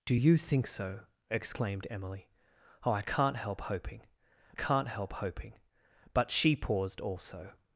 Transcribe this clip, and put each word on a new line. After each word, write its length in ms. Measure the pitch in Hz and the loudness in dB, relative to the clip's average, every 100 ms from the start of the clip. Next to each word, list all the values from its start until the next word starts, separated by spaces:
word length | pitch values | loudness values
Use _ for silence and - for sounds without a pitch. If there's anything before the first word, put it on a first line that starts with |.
"Do 120 | - | 2
you 240 | 120 139 165 | 6 8 6
think 280 | - 135 117 | 4 0 0
so?" 360 | - 98 98 - _ _ | -4 -6 -8 -14 _ _
exclaimed 560 | 113 - - 110 98 - | -2 -2 -2 -2 -4 -6
Emily. 400 | 101 95 95 - _ _ _ - - | -8 -6 -8 -12 _ _ _ -20 -4
"Oh, 80 | 123 | 0
I 100 | 104 | 0
can't 340 | - - 139 120 | 0 2 2 0
help 240 | 107 98 | -6 -6
hoping 440 | - 98 - 110 - _ _ _ _ | -4 -4 -6 -12 -18 _ _ _ _
can't 340 | - - 135 127 | -6 0 0 0
help 240 | 107 98 | -6 -6
hoping" 440 | - 98 - - - _ _ _ _ - | -4 -6 -6 -12 -16 _ _ _ _ -2
But 160 | - 120 | -2 2
she 260 | - 160 147 | 4 4 4
paused 420 | - 101 95 - | 2 0 0 -4
also. 540 | 101 90 - 92 95 - _ | -6 -4 -8 -10 -14 -18 _